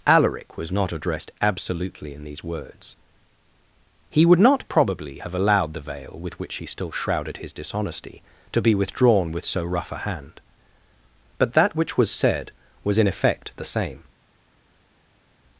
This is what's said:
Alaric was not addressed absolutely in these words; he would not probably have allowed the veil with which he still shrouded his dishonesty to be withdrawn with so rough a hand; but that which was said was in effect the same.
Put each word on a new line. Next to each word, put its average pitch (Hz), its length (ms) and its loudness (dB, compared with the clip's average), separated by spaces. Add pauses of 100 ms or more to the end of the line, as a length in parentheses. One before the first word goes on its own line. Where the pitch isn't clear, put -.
Alaric 123 500 2
was 82 140 -6
not 95 200 0
addressed 85 400 -4 (100)
absolutely 87 720 -2
in 73 100 -12
these 76 200 -10
words; 82 520 -10 (1120)
he 160 160 4
would 170 140 6
not 254 280 4
probably 80 520 0
have 87 180 -8
allowed 92 380 2
the 78 100 -8
veil 71 340 -10
with 85 220 -8
which - 160 -8
he 85 120 -8
still 87 260 -8
shrouded 78 460 -4
his - 140 -10
dishonesty - 720 -8 (300)
to 117 80 2
be 110 140 6
withdrawn 98 580 2
with 80 120 -4
so 87 200 -2
rough 87 260 -2
a 85 60 -8
hand; 78 440 -8 (1000)
but 120 140 0
that 170 220 2
which 160 220 -2
was 117 140 4
said 82 400 0 (320)
was 101 160 2
in 104 80 6
effect - 500 0
the - 60 -10
same. 73 400 -4 (1600)